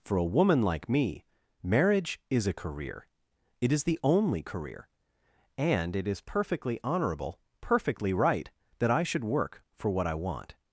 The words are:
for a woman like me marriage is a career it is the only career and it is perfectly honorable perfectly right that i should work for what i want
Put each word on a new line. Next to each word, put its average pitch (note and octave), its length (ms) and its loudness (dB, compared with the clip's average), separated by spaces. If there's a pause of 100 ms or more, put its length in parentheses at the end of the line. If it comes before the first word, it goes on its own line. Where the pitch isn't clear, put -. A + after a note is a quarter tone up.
for G2+ 140 0
a F2 80 4
woman C#3+ 360 4
like E2+ 280 0
me A#2+ 360 0 (360)
marriage E3+ 580 2 (100)
is A#2 180 2
a F2+ 60 0
career D2 540 -8 (540)
it B2 100 2
is D3 120 0
the E3 200 0
only D#3 380 4
career C#2+ 460 -8 (680)
and G2+ 360 0
it F#2+ 140 -2
is G2+ 140 -2
perfectly D#3 640 -4
honorable G2 560 -2 (200)
perfectly G3+ 540 0
right D3+ 360 0 (300)
that A#2 120 2
i C#3+ 120 2
should D3+ 220 -4
work A2 360 -2 (140)
for G#2+ 160 -2
what F#2 160 0
i D#2+ 80 -2
want D#2+ 400 -6 (180)